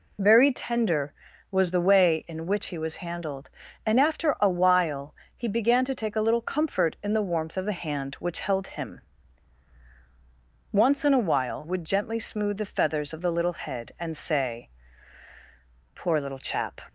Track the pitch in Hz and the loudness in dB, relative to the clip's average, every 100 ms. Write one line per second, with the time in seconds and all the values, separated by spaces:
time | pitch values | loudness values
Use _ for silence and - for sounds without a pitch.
0 | _ - 196 226 277 - - 240 220 156 | _ 0 6 6 6 2 -4 0 0 0
1 | 143 _ - - _ 190 180 180 175 196 | -2 _ -20 -20 _ 0 2 2 4 6
2 | 180 160 - 160 165 208 - 165 160 - | 4 2 -4 -8 -2 -2 -2 -4 -4 -4
3 | 170 175 160 139 - - - - - 226 | -6 -6 -6 -8 -12 -20 -20 -6 0 2
4 | 302 - 320 - 196 180 180 180 170 139 | 2 2 -2 2 0 4 4 4 2 -2
5 | 143 - - _ 233 220 214 247 262 262 | -8 -16 -20 _ -4 0 2 2 2 -2
6 | 220 214 220 233 - 294 320 - 165 - | -2 0 0 0 0 -2 0 2 0 0
7 | 208 214 196 165 160 190 190 180 160 147 | -2 -2 0 -2 -2 -4 -4 -4 -4 -4
8 | 135 - 175 - - 196 190 - 120 82 | -4 -6 -6 -4 -2 -2 -2 -8 -8 -10
9 | _ _ _ _ _ _ _ - - - | _ _ _ _ _ _ _ -20 -20 -20
10 | _ _ _ _ _ _ _ 196 247 285 | _ _ _ _ _ _ _ 2 4 4
11 | 294 269 190 139 127 117 156 180 160 196 | 2 2 2 0 0 -6 -4 -6 0 -2
12 | - 226 - 214 208 202 202 - 156 151 | -2 -4 -4 -2 -4 -2 -4 0 0 0
13 | 147 160 175 170 175 170 - 127 117 - | -4 -4 -2 0 -2 -4 -6 -6 -8 -8
14 | 165 156 - 147 127 117 127 - - - | -4 -2 0 0 -2 -6 -14 -20 -20 -20
15 | - - - - - _ _ _ _ - | -20 -20 -20 -20 -20 _ _ _ _ -6
16 | 180 156 139 135 - 127 110 - - | 0 0 -2 -8 -4 -4 -4 -8 -18